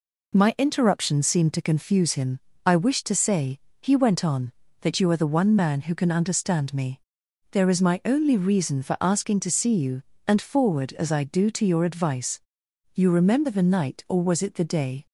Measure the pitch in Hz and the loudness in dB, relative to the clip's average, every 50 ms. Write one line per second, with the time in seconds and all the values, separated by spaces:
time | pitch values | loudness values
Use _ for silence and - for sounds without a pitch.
0 | _ _ _ _ _ _ - 196 196 220 - - 269 294 - - 254 208 175 - | _ _ _ _ _ _ 2 4 4 4 2 0 -2 -2 0 2 2 2 2 0
1 | - - 147 143 143 - - 180 160 156 - 170 - - 156 147 - - 202 190 | -2 -2 0 0 0 0 0 2 2 2 0 -2 -2 -2 -2 -2 0 0 0 0
2 | 175 156 - 143 131 131 127 131 _ - _ _ _ 185 180 170 170 247 277 - | 2 0 -2 -4 -4 -4 -6 -8 _ -20 _ _ _ 2 2 2 2 0 -2 -4
3 | - - 202 - - - 208 165 139 131 135 _ - - _ _ - - 277 262 | -6 -4 -4 -2 0 0 -2 -2 -2 -4 -8 _ -16 -20 _ _ 0 0 2 2
4 | 262 233 185 - - 165 139 131 127 120 _ - - - _ _ - 170 165 - | 4 2 2 0 0 -2 -2 -2 -4 -8 _ -18 -20 -20 _ _ -4 -4 0 0
5 | 196 175 170 160 165 147 151 165 190 214 214 208 180 156 143 143 139 160 175 - | 2 2 2 0 0 0 0 0 2 4 4 4 2 0 -2 -2 -4 -6 -4 -2
6 | 185 175 165 170 170 180 170 - - - 180 156 139 135 139 135 131 131 131 _ | 0 0 0 0 0 0 -2 -4 -2 -2 -2 0 -2 -2 -4 -4 -6 -6 -8 _
7 | _ _ _ _ _ _ _ _ _ _ - 202 185 185 185 170 190 175 175 185 | _ _ _ _ _ _ _ _ _ _ 0 0 2 2 2 2 2 2 2 0
8 | _ 220 262 294 311 294 262 202 175 190 208 196 165 - 143 135 135 - 160 - | _ -2 0 2 2 2 2 2 2 2 0 0 0 0 -4 -4 -2 -4 -4 -2
9 | - 180 202 - - - 208 196 - 185 - - - 233 226 185 139 131 127 131 | 0 0 0 0 0 -2 -2 -2 0 -2 -4 -2 0 0 0 0 0 -2 -4 -6
10 | - - - - _ - 208 202 - - - 277 262 220 165 139 135 131 - - | -10 -16 -20 -8 _ 0 0 0 0 -2 0 0 2 2 0 -2 -4 -6 -4 -6
11 | 170 151 160 147 143 139 - 185 196 220 214 - 220 190 170 165 170 175 170 170 | -4 -2 -2 -2 -2 -2 -2 0 0 0 0 0 0 2 2 2 0 -2 -2 -2
12 | 175 156 135 127 127 - - - _ _ _ _ _ _ _ _ _ _ _ - | -2 -2 -2 -4 -6 -8 -10 -10 _ _ _ _ _ _ _ _ _ _ _ 2
13 | 185 185 170 175 175 196 220 277 311 277 202 196 180 180 190 190 151 127 - - | 2 4 4 4 4 4 4 2 0 0 0 2 2 2 2 0 -2 -4 -6 -10
14 | - - 190 180 175 185 175 160 190 202 _ - 175 156 - 160 139 131 131 135 | -8 -4 -4 -2 0 0 0 -2 -2 -6 _ -4 -4 -2 -2 -2 -2 -4 -6 -10
15 | - _ | -12 _